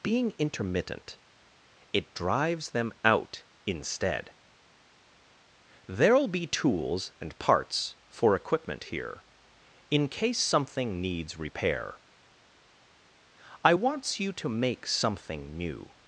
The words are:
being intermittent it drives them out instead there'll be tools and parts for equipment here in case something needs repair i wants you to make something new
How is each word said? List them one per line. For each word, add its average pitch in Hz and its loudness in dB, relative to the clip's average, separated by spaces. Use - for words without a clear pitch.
being 233 0
intermittent 95 -2
it - 0
drives 151 0
them 117 0
out - 4
instead 82 -2
there'll 202 4
be 170 -4
tools 87 0
and 80 -10
parts - 2
for 104 4
equipment - -2
here 64 -8
in 147 4
case 233 -2
something 127 0
needs 85 -4
repair 73 -2
i 160 8
wants 247 -2
you 196 -6
to - -6
make 117 -4
something 78 -6
new 76 -8